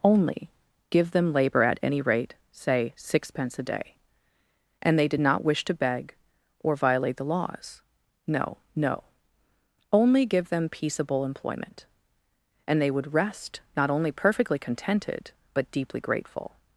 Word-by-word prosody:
Only 200 -4 +4 0.4
give 170 0 +4
them 175 -3 +3
labor 135 -4 +4
at 120 +1 +3
any 140 0 0
rate 120 -2 0 0.2
say 125 -4 0
sixpence 145 -4 -3
a - - -3
day - - -6 0.9
and 160 -1 +4
they 150 -1 +5
did 150 0 -1
not 140 0 +3
wish 150 -1 +2
to 185 - -1
beg 125 -6 -2 0.5
or 155 -1 +1
violate 130 -2 +2
the 135 - -5
laws. 170 +4 -5 0.4
No, - - -2 0.2
no; - - -1 0.9
only 250 +6 +7
give 185 -7 +1
them 165 -2 -1
peaceable 140 -3 -2
employment, 135 +1 -8 0.8
and 155 +1 +3
they 140 -1 +2
would 140 +2 -4
rest 195 +6 -1 0.2
not 140 0 +2
only 150 +2 +1
perfectly 200 - +2
contented, 195 +13 -3 0.2
but 135 -3 -1
deeply 135 -3 -4
grateful. - - -5
150 Hz, 145 wpm, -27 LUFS, 135-170 Hz, 0.9 s, only